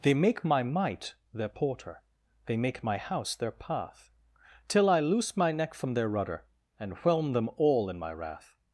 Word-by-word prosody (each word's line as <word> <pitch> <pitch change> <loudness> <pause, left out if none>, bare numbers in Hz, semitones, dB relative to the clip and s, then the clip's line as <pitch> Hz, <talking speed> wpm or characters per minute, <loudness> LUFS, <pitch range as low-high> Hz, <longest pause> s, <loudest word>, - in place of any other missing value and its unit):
They 140 - +6
make 190 - +3
my 145 -6 +3
might 180 +10 -2 0.2
their 110 -2 -4
porter, 135 +2 -5 0.4
they 115 -1 -1
make 125 +1 -2
my 105 -4 -1
house - - -3
their - - -4
path, - - -7 0.6
Till 205 -1 +6
I 175 -3 +6
loose 210 +10 +1
my 175 -4 +4
neck 160 0 -2
from 125 -2 -4
their 115 -2 +1
rudder 100 - -3 0.3
and 100 -3 -8
whelm 160 -4 +2
them 115 -2 0
all 135 - +4
in 90 - -8
my 80 -1 -7
wrath. 80 -2 -11
130 Hz, 185 wpm, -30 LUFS, 110-160 Hz, 0.6 s, They